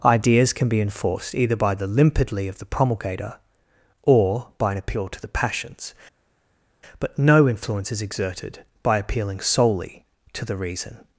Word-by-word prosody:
Ideas 120 +1 +6
can 130 - -1
be 110 -2 +1
enforced 100 -1 -4
either 120 -2 +2
by 100 -2 +1
the 95 0 -5
limpidly 120 -4 +2
of 95 - -12
the - - -13
promulgator 105 -5 -2 0.7
or 110 +6 +4
by 105 -2 0
an 100 - -4
appeal 95 0 -5
to - - -13
the - - -11
passions, - - -4 1.1
but - - -6
no 150 0 +7
influence 105 -3 -3
is 110 - -4
exerted 95 -3 -7 0.2
by 110 - +3
appealing 100 -2 -5
solely 110 -4 +1 0.3
to - - -7
the 110 -5 -5
reason. 90 -1 -8
105 Hz, 155 wpm, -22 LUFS, 95-120 Hz, 1.1 s, no